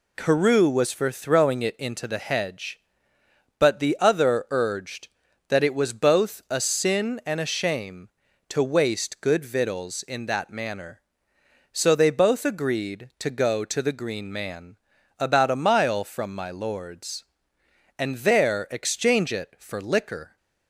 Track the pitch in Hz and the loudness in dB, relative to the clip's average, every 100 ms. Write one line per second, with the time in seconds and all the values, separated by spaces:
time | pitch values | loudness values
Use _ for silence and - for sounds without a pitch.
0 | _ - - 156 202 233 170 127 123 - | _ -6 0 4 6 6 4 2 -2 -2
1 | 135 127 143 160 147 127 117 - 127 117 | -6 -6 2 4 4 2 -4 -4 -8 -8
2 | 117 107 - 127 95 92 - - _ _ | -8 -8 -4 -4 -4 -8 -14 -14 _ _
3 | _ _ _ _ _ _ 147 107 143 - | _ _ _ _ _ _ 4 4 -2 4
4 | 196 190 135 120 - 135 113 101 92 - | 2 4 2 2 0 0 0 -2 -10 -16
5 | - _ _ _ _ 135 143 135 135 117 | -18 _ _ _ _ 2 2 0 -4 2
6 | 147 170 208 - _ - - - 190 196 | 4 4 2 -6 _ -4 -2 0 0 0
7 | 220 240 - 156 156 - 180 143 98 90 | -2 -6 -4 -4 -4 -2 -2 -2 -6 -14
8 | 95 _ _ _ _ 151 131 160 139 110 | -20 _ _ _ _ 0 2 4 2 0
9 | - - 135 165 131 127 113 92 90 - | -6 -4 0 0 0 -2 -2 -4 -8 -12
10 | - 123 113 107 - 107 113 101 85 104 | -10 -10 -4 -4 -6 -10 -8 -10 -12 -18
11 | _ _ _ _ _ _ _ - 165 156 | _ _ _ _ _ _ _ 0 2 4
12 | 156 135 190 247 285 185 139 117 101 98 | 4 4 2 2 -2 -2 -2 -2 -2 -8
13 | 123 _ 147 127 123 110 104 147 135 131 | -14 _ -8 -2 0 0 -2 -2 -4 -4
14 | 120 107 98 104 98 85 87 101 _ _ | -8 -6 -8 -8 -8 -10 -14 -20 _ _
15 | _ _ 135 135 131 131 175 226 143 104 | _ _ 2 4 4 2 2 4 2 0
16 | 98 - 104 98 90 92 110 101 87 87 | -4 -6 -6 -6 -8 -6 -6 -6 -10 -14
17 | - - _ _ _ _ _ _ _ - | -12 -12 _ _ _ _ _ _ _ -6
18 | 135 123 151 226 131 104 - 120 - - | -6 0 2 4 4 0 -4 -6 -6 -2
19 | 233 240 170 104 87 _ - 104 101 202 | 0 2 0 -4 -8 _ -10 -10 -2 -2
20 | - 82 78 _ _ _ | -2 -12 -14 _ _ _